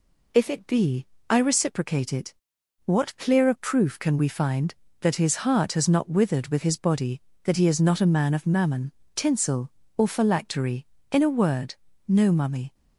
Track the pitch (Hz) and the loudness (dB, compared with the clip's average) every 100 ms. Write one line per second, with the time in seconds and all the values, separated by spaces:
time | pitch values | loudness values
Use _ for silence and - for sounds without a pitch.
0 | _ _ _ 240 240 285 - 247 170 127 | _ _ _ 0 0 -8 -4 0 0 -2
1 | - - _ 233 254 269 294 - 160 147 | -8 -20 _ 0 2 0 -2 -4 -4 -4
2 | 127 131 - _ _ _ _ _ - 185 | -4 -6 -8 _ _ _ _ _ -2 -2
3 | 285 - - 262 262 247 - 269 165 - | -2 -6 2 4 4 0 -2 0 0 0
4 | 160 147 147 - 143 131 156 - - _ | -2 0 0 0 -2 0 -4 -6 -20 _
5 | 170 - 160 - 254 254 - 165 156 170 | -2 0 -2 0 0 0 0 -2 2 0
6 | - 165 220 143 127 147 165 160 175 151 | 0 0 0 -2 -2 -2 -2 -2 -2 -2
7 | 127 127 - - - 175 175 156 170 175 | -4 -6 -14 -10 -4 2 2 4 2 2
8 | 185 156 143 151 165 180 175 131 131 _ | 2 2 0 -2 0 0 0 -2 -6 _
9 | - - 302 254 - 127 135 _ - - | -14 -4 -2 -2 -2 -4 -6 _ -10 -2
10 | 214 - 214 170 - 143 131 123 - - | -2 2 2 0 -2 -4 -4 -4 -10 -20
11 | _ 277 302 262 180 131 127 - - - | _ 0 0 2 0 0 -6 -16 -20 -16
12 | - 196 208 165 139 135 131 _ _ | 0 2 4 2 0 -4 -10 _ _